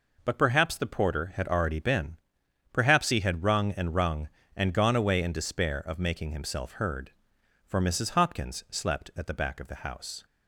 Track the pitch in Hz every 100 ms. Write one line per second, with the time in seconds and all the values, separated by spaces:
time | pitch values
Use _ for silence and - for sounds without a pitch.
0 | _ _ - 120 135 135 165 - 131 -
1 | 95 80 87 - 92 87 82 78 120 117
2 | 78 82 _ _ _ _ _ - 123 151
3 | - 117 98 85 98 107 101 95 87 82
4 | 87 76 76 _ _ - 95 90 110 123
5 | 101 92 85 80 - - 82 71 82 82
6 | 87 80 78 76 73 78 64 - 101 67
7 | - _ _ _ _ _ _ 95 90 87
8 | 113 - 175 - 65 - - - 95 73
9 | - - 82 78 71 - - 73 71 60
10 | - - _ _